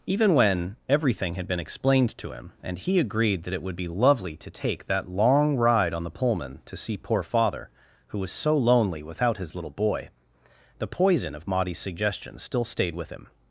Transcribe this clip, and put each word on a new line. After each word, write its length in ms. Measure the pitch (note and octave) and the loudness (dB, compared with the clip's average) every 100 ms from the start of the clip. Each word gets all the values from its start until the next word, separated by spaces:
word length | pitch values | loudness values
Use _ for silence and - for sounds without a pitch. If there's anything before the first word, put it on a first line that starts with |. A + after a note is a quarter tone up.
| - | -2
Even 260 | G3+ G#3+ | 2 4
when 440 | D3+ G#2+ F2+ F2+ - - | 6 6 4 -2 -6 0
everything 460 | D3 D3+ G#2+ F2+ | 2 2 0 -2
had 120 | E2+ F2+ | -4 -4
been 120 | F2 | -4
explained 580 | E2 - C3 C3 A#2+ - | -4 -2 2 4 2 -2
to 140 | D#2 | -10
him, 220 | A#1+ C#2+ _ | -12 -14 _
and 160 | - F2+ | -8 -6
he 180 | - F#3+ | 0 0
agreed 460 | A#2 A2 A2+ F#2 | 2 2 2 0
that 100 | F2+ | -2
it 80 | F2 | -4
would 140 | F2+ | -4
be 120 | F2+ F2 | -6 -4
lovely 480 | F2 B2+ C#3 F2+ | 4 4 4 0
to 140 | D#2 G2 | -8 -12
take 380 | - B2+ F#2 - | -6 -4 -4 -2
that 200 | F#2+ F2 | -4 -2
long 500 | F#2 A2+ C#3+ D3+ C3+ | 2 4 4 2 2
ride 360 | A#2 A#2 F2+ | 4 4 2
on 100 | E2 | -2
the 80 | E2+ | -4
Pullman 480 | - B2+ F#2+ C2+ C#2 | -2 0 0 -4 -10
to 120 | - E2+ | -10 -6
see 200 | - G#2 | -4 -6
poor 240 | - G#2 | -2 -2
father, 480 | E2+ A#2 A2+ C#2 - _ _ _ _ | 0 0 0 -2 -14 _ _ _ _
who 100 | G#2 | -6
was 140 | F#2+ | -2
so 260 | - D3+ D#3 | -2 0 2
lonely 460 | A#2 B2 G#2 D#2+ | 6 4 4 -2
without 340 | D2+ - B2 G#2 | -8 -2 0 0
his 160 | E2+ | -6
little 160 | F2+ D#2+ | -6 -8
boy, 400 | C#2+ G#2+ D#2+ B1+ _ _ _ _ _ _ _ | -2 0 0 -6 _ _ _ _ _ _ _
the 80 | A#2 | -8
poison 480 | - F#3+ E3 E2 | 2 2 2 0
of 120 | D2 G2 | -6 -2
Maudie's 300 | F#2 F2+ F2 | -2 0 -2
suggestion 640 | G2 F2 G#2 - - - | -4 -2 -2 -2 -12 -8
still 240 | - B2 | -4 -2
stayed 320 | A#2 - F2+ | -2 -2 -2
with 160 | E2 D#2+ | -4 -8
him. 200 | - - _ _ | -10 -16 _ _